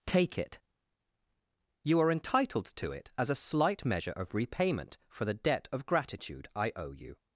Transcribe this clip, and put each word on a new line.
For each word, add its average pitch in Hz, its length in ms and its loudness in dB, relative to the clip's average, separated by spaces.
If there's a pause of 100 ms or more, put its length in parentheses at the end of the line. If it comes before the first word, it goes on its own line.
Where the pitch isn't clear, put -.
Take - 320 2
it. - 220 -6 (1200)
You 160 160 6
are 160 120 6
entitled - 640 0
to - 160 -4
it - 260 -10
as 123 120 2
a 139 60 2
slight 165 500 2
measure 92 280 0
of - 220 -6
repayment 120 640 -2 (120)
for - 160 -6
the 104 80 0
debt 131 380 -2
of 135 160 -6
gratitude 107 680 -4
I 107 200 0
owe 76 160 -8
you." 69 260 -14 (180)